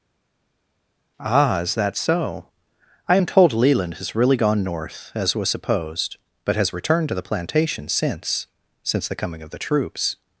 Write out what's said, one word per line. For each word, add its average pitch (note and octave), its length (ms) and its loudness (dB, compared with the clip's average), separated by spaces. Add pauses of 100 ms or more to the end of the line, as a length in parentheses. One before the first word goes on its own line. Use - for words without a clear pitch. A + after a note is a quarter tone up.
(1200)
"Ah, B2+ 400 2
is F2+ 160 -4
that G2+ 200 0
so? C3+ 520 -2 (600)
I F3+ 100 4
am F#3+ 100 4
told F3 280 6
Leland A2+ 420 4
has - 200 -10
really B2 220 4
gone G#2+ 260 2
North, E2+ 500 -6
as G2 220 -2
was G2+ 140 -2
supposed, E2 720 -4 (280)
but G#2 100 2
has G#2 180 0
returned D#3+ 360 0
to G2+ 60 -2
the F#2 60 -2
plantation G2+ 680 -2
since - 580 -4 (360)
since - 240 -2
the - 80 -4
coming E2 260 -6
of D#2 100 -12
the E2+ 80 -10
troops." - 560 -2 (240)